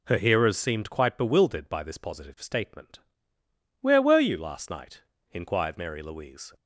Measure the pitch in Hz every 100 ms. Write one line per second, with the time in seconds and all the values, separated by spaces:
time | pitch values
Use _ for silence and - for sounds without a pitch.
0 | - 110 107 113 117 101 - 110 104 -
1 | 123 - 120 160 180 78 71 78 76 -
2 | 90 80 73 - - 123 - - 73 -
3 | _ _ _ _ _ _ _ _ 262 277
4 | 269 311 254 90 80 71 - 78 64 -
5 | _ _ _ 87 87 95 80 78 85 76
6 | 76 80 71 67 - _